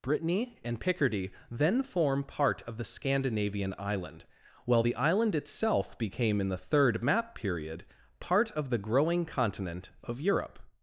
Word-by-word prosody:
Brittany 175 - -1
and 120 -1 -4
Picardy 130 - 0 0.2
then 165 - +2
form 150 - +1
part 140 0 0
of 115 -1 -10
the 120 - -5
Scandinavian 105 -8 -1
island, 100 -2 -5 0.4
while 120 -1 +5
the 120 +1 +2
island 185 - +2
itself 220 +8 0
became 110 -1 0
in 95 - 0
the 95 -1 -1
third 115 +4 +3
map 230 - +1
period 80 -4 -5 0.4
part 205 +6 +3
of 150 -3 -3
the 120 -2 +1
growing 145 - +2
continent 95 - -3
of 120 +3 -6
Europe. 200 +5 0
125 Hz, 150 wpm, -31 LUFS, 105-165 Hz, 0.4 s, while